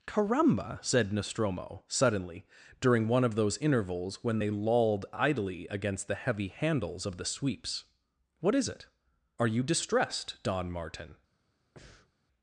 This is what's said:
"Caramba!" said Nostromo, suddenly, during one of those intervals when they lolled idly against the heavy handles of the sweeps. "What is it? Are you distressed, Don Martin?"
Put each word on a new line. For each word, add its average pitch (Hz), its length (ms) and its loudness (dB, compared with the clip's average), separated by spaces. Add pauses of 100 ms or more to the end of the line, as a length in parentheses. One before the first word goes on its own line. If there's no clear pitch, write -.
"Caramba!" 202 760 2
said 107 300 2
Nostromo, 98 760 -4
suddenly, 95 580 0 (340)
during 117 280 4
one 123 160 4
of 113 120 0
those 104 240 2
intervals 98 640 0
when 113 160 0
they 104 120 0
lolled 107 640 2
idly 107 540 -2
against 101 400 -4
the 101 80 -2
heavy 101 340 -4
handles 101 560 -2
of 92 120 -4
the 107 80 -8
sweeps. - 600 -6 (560)
"What 202 140 2
is 254 140 0
it? - 180 -12 (520)
Are 117 80 4
you 113 160 2
distressed, - 800 -2
Don 92 280 -2
Martin?" 82 460 -8 (1300)